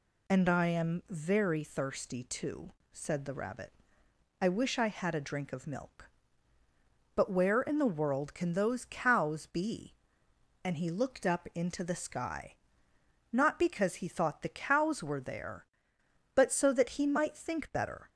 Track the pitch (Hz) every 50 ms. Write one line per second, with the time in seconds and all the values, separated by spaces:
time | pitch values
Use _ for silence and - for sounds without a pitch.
0 | _ _ _ _ _ - 196 190 180 180 175 175 170 170 170 170 165 165 170 175
1 | - - 190 156 151 170 196 214 208 185 160 156 147 - - - 139 135 135 -
2 | - - 131 120 131 _ - - - 143 90 65 - - - _ _ _ _ -
3 | - - 156 143 139 143 131 - 98 95 95 - - - _ _ _ _ _ _
4 | _ _ _ _ _ _ _ _ 190 185 180 208 269 247 - - 233 214 - -
5 | - 170 160 156 143 - 151 143 143 - - 127 - 156 135 - - - _ -
6 | - - _ _ _ _ _ _ _ _ _ _ _ _ _ _ _ _ _ _
7 | _ _ _ - 196 - 190 180 180 190 208 240 - - 294 302 294 240 170 147
8 | 156 147 135 135 147 143 - - 180 175 165 190 208 226 254 240 - - - -
9 | - 254 247 208 160 151 156 156 - - - 165 185 226 190 - - - _ _
10 | _ _ _ _ _ _ _ _ _ _ _ _ - 185 175 143 175 170 165 190
11 | 254 269 - - - 190 175 175 - - _ 170 170 175 - - 180 170 180 -
12 | - - - 123 123 101 76 71 - - - _ _ _ _ _ _ _ _ _
13 | _ _ _ _ _ _ - 240 285 311 294 - 349 330 - - 202 170 - -
14 | 190 170 - - 175 151 - - - 165 _ - - - 277 294 311 320 311 -
15 | 175 143 147 139 131 131 - - - - 104 - - _ _ _ _ _ _ _
16 | _ _ _ _ _ _ _ - 262 254 - - - 277 262 269 233 - - -
17 | 285 285 285 294 302 302 - - - - 330 320 - - - 127 107 - - -
18 | - - _